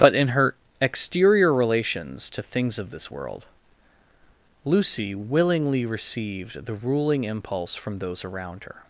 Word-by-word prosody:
But 140 -1 +9
in 140 -1 +3
her 135 +2 +2 0.3
exterior 180 +6 +5
relations 115 - -1
to - - -5
things 125 -3 -2
of 100 -4 -9
this - - -4
world, - - -11 1.2
Lucy 140 - +2
willingly 140 - 0
received 110 -2 -3
the 110 -3 -7
ruling 140 +4 -1
impulse 100 -5 -5
from 105 -2 -8
those 90 -1 -4
around 90 -1 -10
her. - - -16
120 Hz, 135 wpm, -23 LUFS, 100-140 Hz, 1.2 s, But